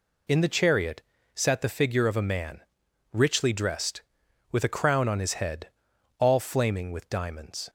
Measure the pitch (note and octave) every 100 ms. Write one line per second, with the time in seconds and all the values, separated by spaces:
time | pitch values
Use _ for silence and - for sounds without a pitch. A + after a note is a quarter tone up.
0 | _ _ - C#3+ E3+ - F3 B2+ E2 -
1 | _ _ _ - - C3 B2 - C#3 B2
2 | A#2 G#2+ G2 F#2+ D#2+ D#2 _ _ _ _
3 | _ A2 D3 - C3 G#2 G#2 D#2+ - -
4 | _ _ _ _ _ A#2+ A#2 - D3+ C#3
5 | A#2+ G2+ F#2 - F2+ D#2+ - _ _ _
6 | _ _ B2 C3 - C3+ A#2 G2 F2+ E2+
7 | - G2 F2 D#2+ D2 - -